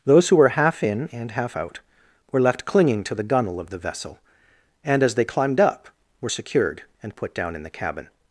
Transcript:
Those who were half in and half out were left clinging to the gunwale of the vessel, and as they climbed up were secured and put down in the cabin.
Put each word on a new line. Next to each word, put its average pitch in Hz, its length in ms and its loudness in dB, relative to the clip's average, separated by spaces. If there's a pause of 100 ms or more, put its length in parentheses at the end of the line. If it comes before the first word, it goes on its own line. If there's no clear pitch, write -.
Those 151 240 6
who 190 60 8
were 143 140 8
half 156 340 0
in 110 280 -4
and 117 200 -10
half 120 260 -6
out 82 240 -8 (520)
were 131 80 2
left 127 260 2
clinging 135 380 2
to - 120 -8
the 107 80 -4
gunwale 104 360 -2
of 85 100 -12
the 95 80 -12
vessel, 85 420 -10 (640)
and 139 200 2
as 113 120 0
they 120 80 2
climbed 135 360 -2
up - 280 0 (340)
were 120 80 -6
secured 113 560 -2 (200)
and 107 120 -10
put - 180 -10
down 87 220 -6
in 78 80 -10
the 78 80 -14
cabin. 76 380 -8 (220)